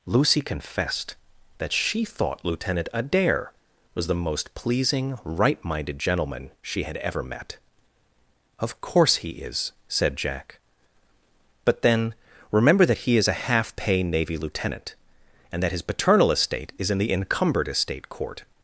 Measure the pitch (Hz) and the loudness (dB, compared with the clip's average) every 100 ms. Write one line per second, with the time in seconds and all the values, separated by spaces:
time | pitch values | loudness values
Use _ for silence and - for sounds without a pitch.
0 | - 113 147 - - 82 - - 87 - | 2 2 4 0 -2 -8 -6 -6 -4 -6
1 | - - _ - - - 78 - - 220 | -8 -16 _ -20 -20 -10 -4 -2 -2 -2
2 | 226 - 76 - 87 85 - 87 82 117 | -4 -2 -2 -2 -4 -2 -2 -2 -2 -4
3 | 135 185 180 101 104 _ _ _ _ - | 0 2 2 0 -4 _ _ _ _ -6
4 | 82 87 82 76 - - 117 123 131 135 | -2 -2 0 -4 -6 -8 -2 0 0 -2
5 | 135 127 82 82 117 - 87 78 73 71 | -4 -6 -6 2 2 2 -4 -4 -4 -4
6 | - 87 73 62 67 _ - 98 73 78 | 0 0 0 -6 -12 _ -8 -6 -6 -4
7 | 90 78 65 - - - _ _ _ _ | -4 -4 -6 -10 -12 -16 _ _ _ _
8 | _ _ _ _ _ _ 120 - - 175 | _ _ _ _ _ _ -8 -6 0 4
9 | 156 - 82 - 67 - - _ _ - | 4 4 -2 -8 -8 -6 -8 _ _ 0
10 | 76 67 71 67 - - _ _ _ _ | 0 0 -6 -6 -12 -20 _ _ _ _
11 | _ _ _ _ _ _ - 120 120 113 | _ _ _ _ _ _ 0 4 4 4
12 | 113 - _ - - 107 123 196 185 - | 0 -6 _ -20 0 4 6 6 4 2
13 | - 117 104 87 - 117 110 - - 92 | 4 4 4 0 0 0 0 -4 0 2
14 | 90 80 82 80 78 - - - - - | 2 0 0 -2 -4 -4 -6 -6 -12 -18
15 | _ _ - _ _ 87 90 87 - - | _ _ -20 _ _ -2 -2 -2 -4 0
16 | - 208 104 76 - 64 - - 87 98 | 4 6 6 4 0 -4 -6 -6 0 0
17 | 113 90 98 - 185 98 73 69 - 67 | 2 0 -2 0 2 2 0 -2 -4 -6
18 | - - 64 - - _ | -10 -8 -8 -8 -18 _